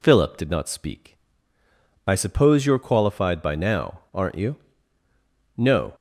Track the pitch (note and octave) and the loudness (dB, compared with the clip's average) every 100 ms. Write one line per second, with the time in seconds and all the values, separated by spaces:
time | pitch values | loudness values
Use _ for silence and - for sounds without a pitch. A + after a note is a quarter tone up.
0 | - A#2+ D2 - D#2+ E2 - - D#2 - | 6 4 4 -4 -6 -6 -6 -10 -12 -14
1 | _ _ _ _ _ _ _ _ _ _ | _ _ _ _ _ _ _ _ _ _
2 | - F#2+ G2 - C#3+ D3 C#3 C3 - A#2 | -4 -2 -2 2 4 4 2 -2 0 0
3 | G#2 - F#2 E2+ D#2 D2+ F#2+ G2 - - | 0 -2 -4 -2 -4 -4 -2 -4 -6 -14
4 | _ F#2+ F#2 - G#2 D3+ _ _ _ _ | _ -6 -6 -4 -6 -8 _ _ _ _
5 | _ _ _ _ _ - B2 A2+ G#1+ - | _ _ _ _ _ -2 2 2 -2 -12